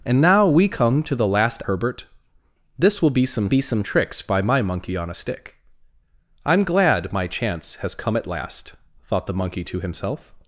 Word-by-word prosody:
"And 125 +2 +2
now 190 +6 +6
we 170 +4 +5
come 135 -3 +1
to 150 -3 -3
the 115 -4 +1
last 110 +4 +1
Herbert. 100 +6 -4 0.7
"This 200 +3 +4
will 155 -3 +4
be 130 -1 +2
some 110 -6 0
be 135 +6 +3
some 120 -6 0
tricks - - 0
by 95 0 0
my 125 +6 +2
Monkey 90 -1 -4
on 85 -1 -5
a 85 - -9
Stick." - - -8 0.9
"I'm 170 +7 +4
glad 185 - +2
my 95 -2 -2
chance 85 -2 -3
has - - -2
come - - -2
at - - -4
last," - - -6 0.3
thought - - -3
the 100 - -4
Monkey 90 -1 -4
to 90 - -5
himself. 90 -3 -6
120 Hz, 195 wpm, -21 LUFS, 95-155 Hz, 0.9 s, now